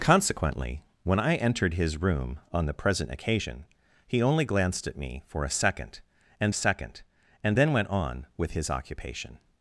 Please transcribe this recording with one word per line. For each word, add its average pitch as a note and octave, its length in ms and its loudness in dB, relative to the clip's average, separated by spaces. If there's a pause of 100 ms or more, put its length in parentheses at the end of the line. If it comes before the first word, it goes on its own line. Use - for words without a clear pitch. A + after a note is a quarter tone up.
Consequently, C2+ 800 2 (220)
when F#2+ 160 4
I D3 160 2
entered A2+ 400 2
his D#2 260 0
room C#2+ 380 0 (120)
on E2+ 140 0
the D2 80 -2
present E2+ 380 -2
occasion, G2+ 540 -4 (420)
he B2 120 0
only C#3+ 260 2
glanced G2 420 0
at - 100 -8
me C2+ 300 -8
for D2 180 -4
a C#2 40 -6
second - 520 -2 (380)
and G#2 140 2
second - 520 -2 (400)
and G#2+ 140 4
then D3 160 6
went A2 180 2
on C#2 380 -2 (100)
with E2 140 -2
his D#2+ 180 -4
occupation. - 680 -8 (220)